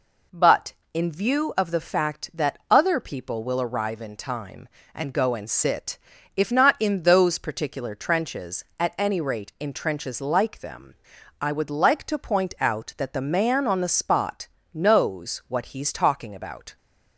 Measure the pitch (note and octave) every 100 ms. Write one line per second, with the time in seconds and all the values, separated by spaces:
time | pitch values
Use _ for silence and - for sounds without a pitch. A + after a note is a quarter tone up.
0 | _ _ _ F3 E3+ - - _ _ E3
1 | F3 D3+ G#3+ C#4+ D#4 - F3 E3 - E3+
2 | D3+ D3 - E3 D3 - _ B3 F4 E4
3 | - C3+ - A2+ A#2 B2+ B2 A#2 G#2+ A2
4 | A2 G#2 - A#2+ F#2+ F2+ G2+ _ _ -
5 | C#3+ C#3 C3 A#2 G#2 - C#3+ G#2 - -
6 | _ - _ - G3 B3 C4+ - G#3 G3
7 | E3 F#3 F3+ - - - C#3+ - A#2+ G#2
8 | - E3 D#3+ G2+ F2 - - - F3 -
9 | G3+ F#3+ C#3+ A#2 G2+ _ D3 C#3 E3 D3+
10 | C#3 A#2+ C#3 E3+ G#3+ - E2 B2 C3+ _
11 | _ - - _ D3 D3 D3 D3 F#3 D4+
12 | - D4 - G3 F#3+ - C3 A2 - -
13 | C3+ C3+ C3+ F3 A3+ C4 C4+ F#3 F3+ -
14 | - D#3+ G#2 - - _ _ D#3 F#3+ A3
15 | A#2+ F#2+ F2 - _ B2 - C3+ C#3+ -
16 | E3+ C#3 A2 G2 G#2+ A#1 - - _ _
17 | _